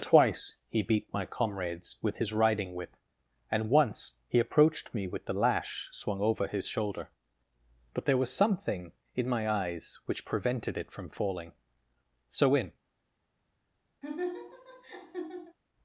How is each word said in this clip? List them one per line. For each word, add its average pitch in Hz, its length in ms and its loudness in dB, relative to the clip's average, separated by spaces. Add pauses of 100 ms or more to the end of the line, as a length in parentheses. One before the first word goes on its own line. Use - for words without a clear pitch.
Twice - 540 4 (120)
he 113 140 0
beat 104 320 0
my 98 140 -2
comrades 92 720 -2
with 107 160 -2
his 104 160 -2
riding 107 400 2
whip, 90 220 -6 (560)
and 110 180 0
once 127 440 2 (140)
he 120 120 4
approached - 560 2
me 101 100 0
with 95 220 -4
the 101 60 -2
lash 104 580 0
swung 98 300 -4
over 104 260 2
his 95 200 -2
shoulder, 101 440 -4 (800)
but - 120 -4
there 135 120 4
was 127 160 2
something 104 600 0 (200)
in 123 160 0
my 113 180 0
eyes 92 600 -2
which - 180 -4
prevented 117 500 -2
it 87 140 -6
from 92 200 -10
falling. 90 440 -4 (760)
So 139 280 2
in 107 160 -2 (3250)